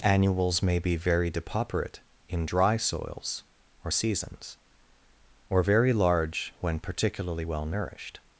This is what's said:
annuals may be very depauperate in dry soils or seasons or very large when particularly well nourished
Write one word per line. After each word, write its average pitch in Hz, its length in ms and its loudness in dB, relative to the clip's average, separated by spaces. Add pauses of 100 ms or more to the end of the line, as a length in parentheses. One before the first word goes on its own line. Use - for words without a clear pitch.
annuals 95 600 4
may 90 160 2
be 85 160 0
very 85 340 0
depauperate - 680 -4 (280)
in 82 200 -2
dry 92 280 4
soils - 680 -6 (420)
or 85 60 -4
seasons - 680 -4 (920)
or 92 120 4
very 107 320 4
large 87 680 2
when 82 180 0
particularly - 680 -4
well 78 240 -4
nourished - 540 -6 (200)